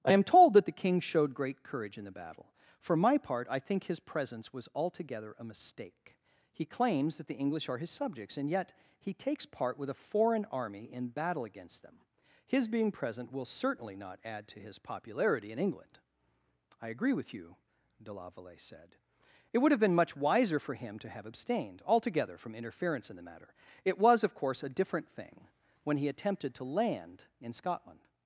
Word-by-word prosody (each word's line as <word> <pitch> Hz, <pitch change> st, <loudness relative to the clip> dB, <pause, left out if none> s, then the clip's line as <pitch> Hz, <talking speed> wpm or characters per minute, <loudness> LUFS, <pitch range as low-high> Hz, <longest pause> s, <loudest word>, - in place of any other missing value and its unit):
"I -, -, +7 dB
am 195 Hz, 0 st, +8 dB
told 350 Hz, -, +10 dB
that 205 Hz, -2 st, +10 dB
the -, -, -3 dB
king 180 Hz, -2 st, +1 dB
showed 150 Hz, -4 st, +2 dB
great 135 Hz, +1 st, -5 dB
courage 105 Hz, -2 st, -8 dB
in 105 Hz, -, -11 dB
the 100 Hz, -, -13 dB
battle. -, -, -16 dB, 0.3 s
For 170 Hz, -, +1 dB
my 235 Hz, -, +6 dB
part, 125 Hz, -, -4 dB
I 135 Hz, -, -1 dB
think 190 Hz, +7 st, -3 dB
his 175 Hz, -4 st, -4 dB
presence 120 Hz, -4 st, -6 dB
was 125 Hz, -3 st, -11 dB
altogether 145 Hz, -9 st, -5 dB
a -, -, -15 dB
mistake. 110 Hz, -8 st, -13 dB, 0.4 s
He 160 Hz, -, -6 dB
claims 155 Hz, -, +1 dB
that 165 Hz, -, -13 dB
the -, -, -8 dB
English 145 Hz, +2 st, -2 dB
are 125 Hz, -, -2 dB
his 170 Hz, +1 st, -7 dB
subjects, 280 Hz, -, -6 dB
and 140 Hz, 0 st, -2 dB
yet 185 Hz, +1 st, -2 dB, 0.3 s
he 195 Hz, -, -7 dB
takes 275 Hz, +8 st, -4 dB
part 125 Hz, +1 st, -4 dB
with 140 Hz, -1 st, -6 dB
a 140 Hz, -, -5 dB
foreign 220 Hz, 0 st, +2 dB
army 115 Hz, -, -7 dB
in 125 Hz, 0 st, -6 dB
battle 150 Hz, +1 st, -3 dB
against 95 Hz, -5 st, -14 dB
them. -, -, -24 dB, 0.5 s
His 260 Hz, -2 st, +2 dB
being 220 Hz, -2 st, +1 dB
present 120 Hz, -, -7 dB
will 135 Hz, -1 st, -6 dB
certainly 180 Hz, -, -4 dB
not 95 Hz, -1 st, -13 dB
add 105 Hz, -2 st, -10 dB
to -, -, -15 dB
his 100 Hz, -1 st, -14 dB
popularity 105 Hz, +2 st, -2 dB
in 110 Hz, -, -9 dB
England." -, -, -4 dB, 0.8 s
"I 115 Hz, -, -10 dB
agree 245 Hz, -, 0 dB
with -, -, -5 dB
you," -, -, -14 dB, 0.4 s
de -, -, -15 dB
la -, -, -12 dB
Vallee -, -, -19 dB
said. -, -, -15 dB, 0.6 s
"It 235 Hz, -, +5 dB
would 305 Hz, +4 st, +6 dB
have 285 Hz, -, +5 dB
been 210 Hz, -5 st, +5 dB
much 170 Hz, -1 st, +4 dB
wiser 150 Hz, -, +3 dB
for 140 Hz, -, -7 dB
him 115 Hz, -3 st, -11 dB
to -, -, -13 dB
have 105 Hz, -, -13 dB
abstained, 110 Hz, -, -5 dB
altogether, 220 Hz, -, +2 dB
from 110 Hz, +3 st, -13 dB
interference 115 Hz, -, -4 dB
in -, -, -15 dB
the -, -, -17 dB
matter. 85 Hz, -2 st, -19 dB, 0.3 s
It 190 Hz, 0 st, +1 dB
was, 230 Hz, +1 st, +8 dB
of 210 Hz, -, +2 dB
course, 130 Hz, -2 st, -3 dB
a 140 Hz, -, -5 dB
different 190 Hz, +8 st, -2 dB
thing -, -, -17 dB, 0.4 s
when 150 Hz, 0 st, +1 dB
he 145 Hz, +1 st, 0 dB
attempted 145 Hz, -, -3 dB
to 130 Hz, -, -10 dB
land 130 Hz, -, -2 dB
in 120 Hz, 0 st, -11 dB
Scotland. 175 Hz, +9 st, -6 dB
140 Hz, 200 wpm, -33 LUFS, -, 0.8 s, told